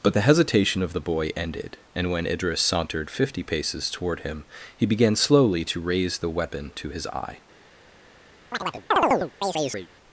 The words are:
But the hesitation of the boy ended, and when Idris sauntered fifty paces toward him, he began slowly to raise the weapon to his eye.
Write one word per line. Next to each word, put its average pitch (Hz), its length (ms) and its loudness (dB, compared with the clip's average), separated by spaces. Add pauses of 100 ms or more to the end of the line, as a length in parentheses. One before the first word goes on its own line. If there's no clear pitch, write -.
But 101 100 4
the 104 80 4
hesitation 117 600 4
of 87 140 -4
the 87 60 -2
boy 80 360 -2
ended, 82 400 -6 (180)
and 87 160 -2
when 85 160 -2
Idris 82 360 -2
sauntered 82 480 -2
fifty 131 340 -2
paces 76 460 -4
toward 87 300 -4
him, 76 260 -8 (300)
he 110 100 2
began 107 280 4
slowly 107 520 4
to - 140 -4
raise 90 400 0
the 85 100 -2
weapon 80 460 -6
to - 140 -10
his - 180 -8
eye. - 340 -8 (2750)